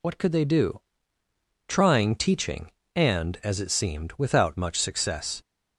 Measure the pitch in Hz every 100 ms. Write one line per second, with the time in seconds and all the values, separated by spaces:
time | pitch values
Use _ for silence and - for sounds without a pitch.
0 | 170 - 185 160 147 160 95 - _ _
1 | _ _ _ _ _ _ - - 190 127
2 | 104 110 - 190 - 76 82 _ _ 180
3 | 151 90 85 87 104 98 92 - 101 76
4 | 85 - 139 139 87 90 87 - - -
5 | - 76 - - _ _ _